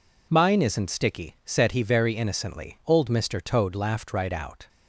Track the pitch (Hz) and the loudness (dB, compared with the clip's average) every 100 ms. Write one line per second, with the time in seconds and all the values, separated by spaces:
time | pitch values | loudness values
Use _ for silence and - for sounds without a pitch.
0 | _ _ _ 160 180 208 123 113 95 - | _ _ _ 4 4 4 2 0 -4 -2
1 | 117 - 85 _ - - 117 127 107 120 | -2 -2 -14 _ -4 2 2 2 2 2
2 | 117 110 110 - - 80 78 - - 165 | 2 0 -4 -4 -6 -10 -14 -12 2 2
3 | 127 117 - 95 - 123 98 98 104 110 | 4 0 0 -6 0 0 0 -2 -2 -4
4 | - 104 92 85 71 - - _ | -4 -4 -4 -6 -8 -14 -20 _